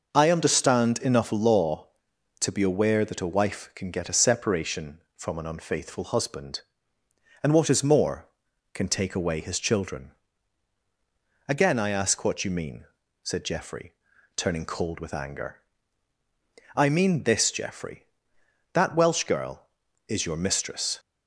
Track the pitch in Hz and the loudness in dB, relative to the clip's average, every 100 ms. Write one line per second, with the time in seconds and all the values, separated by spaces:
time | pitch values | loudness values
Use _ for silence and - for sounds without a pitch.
0 | _ 143 151 170 147 - 143 123 117 117 | _ 4 6 6 4 4 4 4 4 0
1 | 135 123 110 107 113 107 80 78 - _ | 2 2 2 2 4 4 4 -2 -10 _
2 | _ _ _ _ - 101 98 92 107 110 | _ _ _ _ -4 0 0 2 2 2
3 | 107 87 90 98 104 - - - 95 90 | 0 -4 -2 0 0 -2 -16 -12 -8 -8
4 | 87 - - 117 - 90 78 - 76 78 | -4 2 2 2 0 0 -2 -8 -10 -16
5 | _ _ - 82 80 80 - 82 - - | _ _ -8 -6 -6 -10 -6 -6 -6 -10
6 | 90 120 - - 69 - _ _ _ _ | -4 -2 -4 -10 -14 -16 _ _ _ _
7 | _ _ _ - 139 160 151 131 139 147 | _ _ _ -4 2 2 4 0 4 4
8 | 78 69 - _ _ _ _ - 92 - | 4 -4 -12 _ _ _ _ -6 -4 -2
9 | 92 98 85 80 85 90 - 107 95 67 | -2 -2 -2 -2 -4 -6 0 0 -2 -10
10 | 69 _ _ _ _ _ _ _ _ _ | -14 _ _ _ _ _ _ _ _ _
11 | _ _ _ _ - 143 190 127 104 101 | _ _ _ _ -4 2 4 4 0 0
12 | 95 - 107 - 101 87 78 58 - _ | 0 0 0 -2 -4 -4 -6 -10 -20 _
13 | _ _ - 90 - 82 - - - _ | _ _ -6 -6 -4 -8 -8 -14 -14 _
14 | _ _ _ - - 82 78 - 85 82 | _ _ _ -4 -2 -4 -6 -4 -4 -4
15 | 80 73 69 71 - - _ _ _ _ | -8 -8 -8 -8 -10 -12 _ _ _ _
16 | _ _ _ _ _ - _ - 143 156 | _ _ _ _ _ -20 _ 2 2 4
17 | 190 160 110 107 - - 104 - - - | 2 2 2 2 2 -2 -8 -10 -14 -14
18 | _ _ _ _ _ _ _ 165 185 151 | _ _ _ _ _ _ _ 0 2 4
19 | 165 160 - 71 65 67 _ _ _ _ | 2 2 -2 -2 -2 -10 _ _ _ _
20 | - 104 87 80 95 - - - - - | -6 -4 -4 -2 -2 -2 -4 -8 -6 -8
21 | _ _ | _ _